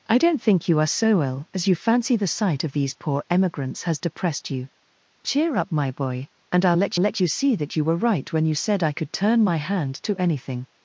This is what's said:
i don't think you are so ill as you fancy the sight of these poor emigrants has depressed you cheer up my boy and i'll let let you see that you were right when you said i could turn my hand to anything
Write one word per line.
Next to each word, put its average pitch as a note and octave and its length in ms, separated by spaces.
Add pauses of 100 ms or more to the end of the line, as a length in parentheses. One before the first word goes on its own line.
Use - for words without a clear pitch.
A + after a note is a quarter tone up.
i A3+ 80
don't E4 240
think F#3+ 260
you D#3 120
are D#3 80
so G#3+ 360
ill C3 300
as F#3 140
you F#3+ 80
fancy A#3 400
the G3 120
sight E3+ 360
of C#3+ 100
these C#3 220
poor C#3 340
emigrants F3 540
has E3 160
depressed - 520
you C3 160 (560)
cheer D#4 320
up F3+ 160
my C#3+ 200
boy C3 360 (240)
and F3+ 140
i'll E3+ 120
let G3 240
let G3 220
you F3+ 80
see C4+ 300
that D#3 180
you D#3 80
were D#3+ 140
right G3+ 340
when D#3+ 140
you D#3 100
said G3 280
i D3+ 100
could - 180
turn A3+ 320
my F3+ 140
hand D3+ 460
to G3+ 140
anything C3+ 500 (180)